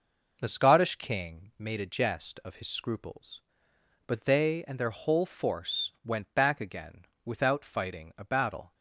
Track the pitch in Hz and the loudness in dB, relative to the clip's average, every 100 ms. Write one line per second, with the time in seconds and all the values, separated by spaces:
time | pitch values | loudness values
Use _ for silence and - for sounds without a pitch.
0 | _ _ _ _ 120 - 135 160 180 - | _ _ _ _ -4 4 8 8 6 -2
1 | - 104 85 82 101 _ 110 107 95 - | -4 -4 -4 -12 -18 _ -6 -4 -4 0
2 | 117 85 - - 92 - - - - 110 | 0 0 -8 -12 -14 -8 -4 -4 -4 -6
3 | 92 - - - _ _ _ _ _ _ | -6 -14 -18 -20 _ _ _ _ _ _
4 | - 117 - 139 156 165 - 131 120 - | -6 -4 2 4 2 -2 -8 -4 -4 -2
5 | - 160 180 - 127 87 - - - _ | 0 2 0 -2 -2 -2 -4 -2 -4 _
6 | 113 113 98 - 139 147 101 90 80 90 | -4 -4 0 2 2 2 -6 -8 -12 -18
7 | - _ - 113 131 143 - - 95 87 | -20 _ -10 0 2 0 -2 -4 -4 -6
8 | 80 - 101 131 120 123 - _ | -16 -16 -2 0 0 -4 -14 _